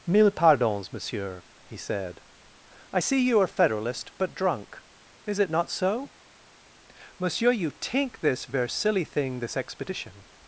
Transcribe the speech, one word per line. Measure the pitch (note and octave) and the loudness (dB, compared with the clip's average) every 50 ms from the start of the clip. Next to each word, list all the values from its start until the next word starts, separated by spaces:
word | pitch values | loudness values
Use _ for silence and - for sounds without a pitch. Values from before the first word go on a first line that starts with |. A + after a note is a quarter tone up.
| _ | _
"Mille | E3+ F3+ G#3+ G#3+ G3+ | 4 4 6 6 6
pardons, | - - E3+ E3 D3+ A#2+ A#2+ A2+ G#2 G2+ F#2 - | 4 6 6 6 6 6 4 2 2 0 -4 -8
Monsieur," | - G#2 - - - G#2 G2 G2 F#2 F2+ - - - - - | -10 -10 -8 -6 -6 -4 -4 -6 -8 -10 -14 -20 -20 -20 -18
he | - A2+ | -16 -14
said; | G2 - - A2 G2+ F#2+ F2+ E2+ - - - - - - - - - - - - - - - | -12 -6 -4 -4 -4 -4 -6 -10 -12 -20 -20 -20 -20 -20 -20 -20 -20 -20 -20 -20 -20 -18 -4
"I | - | -2
see | F#3 - - C4+ C4+ | -2 0 2 0 2
you | B3 B3+ A#3+ G#3+ | 2 4 4 4
are | F#3+ E3+ | 2 2
Federalist | - - F#3 C#3+ A2 G#2+ A2 A#2 B2+ - - - - | 4 2 4 4 4 0 -2 -4 -6 -6 -12 -14 -4
but | - F#3+ E3+ | -4 -4 -4
drunk. | C#3 - F#3 F#3 C#3 G#2+ G2+ - - - - - - - - - - - - | -2 -2 -2 0 0 -2 -8 -14 -18 -20 -20 -20 -20 -20 -20 -20 -20 -12 -8
Is | G#3 G#3 F#3+ | -6 0 0
it | G3+ E3+ | 0 2
not | D#3 E3 E3+ - | 2 0 0 -2
so? | - - F3+ F#3 G#3 B3 C#4 - - - - - - - - - - - - - - - - - - - - - - - | -4 -2 0 0 0 -2 -6 -10 -14 -20 -20 -20 -20 -20 -20 -20 -20 -20 -20 -20 -20 -20 -20 -20 -20 -20 -20 -20 -8 -4
Monsieur, | F3+ F3+ - - A3+ A#3+ | -4 -4 -2 2 2 2
you | B3 G#3+ F3+ D3 | 2 2 -2 -4
tink | - - - - - C4+ C#4+ B3 - - | -4 -6 -8 -2 0 0 -2 -2 -4 0
this | - D3 C3 - - | 0 0 0 0 -4
ver' | - A2 C3+ B2 A#2+ | -4 -2 -2 -2 -2
silly | - - - G#3 A3 F#3+ | -4 -2 -2 0 0 0
thing | D#3 - - D3 C#3 C3 B2+ B2 | -2 -2 -2 -2 -2 -2 -4 -4
this | A#2 A2+ - | -6 -4 -4
expedition." | C#3 B2+ - - - C3+ - - - - G#2+ F#2+ - - - - - - | -6 -6 -6 -8 -10 -8 -8 -6 -8 -10 -12 -16 -20 -20 -20 -20 -20 -20